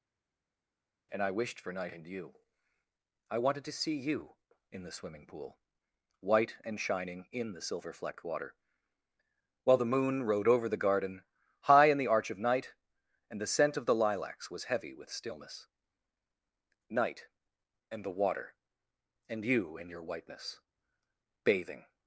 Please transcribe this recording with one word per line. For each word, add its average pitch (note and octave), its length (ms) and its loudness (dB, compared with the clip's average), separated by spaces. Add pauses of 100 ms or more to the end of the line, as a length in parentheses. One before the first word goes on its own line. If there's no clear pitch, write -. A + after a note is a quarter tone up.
(1080)
And G2+ 120 -4
I G2 80 0
wished A#2 300 -4
for G2+ 120 -10
night F2+ 220 -8
and E2 120 -16
you. F2+ 300 -12 (960)
I A2 80 -2
wanted C3+ 260 0
to D3+ 80 -10
see D#3 240 -2
you C3 360 -4 (380)
in F#2 140 -10
the E2 80 -10
swimming D#2 340 -12
pool, D2 320 -12 (640)
White A2 440 2
and A2 160 -6
shining F2+ 520 -4
in A#2 200 -6
the E2 100 -12
silver E2+ 300 -6
flecked - 320 -10
water. D#2 320 -6 (1080)
While C3 120 8
the A#2+ 100 0
moon C3+ 380 2
rode G#2 240 2
over A#2 200 4
the G#2 80 0
garden, F#2+ 480 0 (380)
High C#3+ 240 10
in C#3+ 120 4
the C3 100 0
arch A2 220 2
of G2 80 -6
night, A#2+ 360 0 (560)
And A2 100 -8
the G#2 60 -2
scent D3 300 4
of B2+ 100 -4
the B2 80 4
lilacs G#2 560 0
was F2 140 -10
heavy F#2+ 280 -2
with - 180 -16
stillness. - 560 -12 (1200)
Night, G#2+ 380 0 (640)
and A2 140 -8
the G2 60 -2
water, F2+ 440 0 (720)
and A2+ 160 -6
you G#2 320 0
in F2 140 -12
your E2+ 120 -10
whiteness, - 580 -10 (840)
bathing! F2+ 440 0 (180)